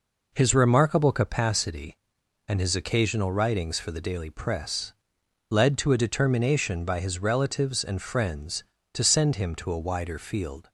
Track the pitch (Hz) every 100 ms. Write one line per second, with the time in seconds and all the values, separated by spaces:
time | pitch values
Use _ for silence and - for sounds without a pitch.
0 | _ _ _ - 127 135 123 123 151 170
1 | 147 - 104 - 113 110 90 76 78 -
2 | _ _ _ _ - 98 90 92 - 117
3 | 110 110 95 95 113 104 82 - - 80
4 | 90 90 80 - - 95 78 - - _
5 | _ _ _ _ _ 107 127 135 151 123
6 | 117 - 139 120 120 147 - 87 85 90
7 | 95 90 101 123 135 - 135 123 - 95
8 | - 127 98 73 80 - _ _ _ -
9 | 117 156 151 117 90 85 - 82 82 90
10 | 85 80 - 110 82 69 _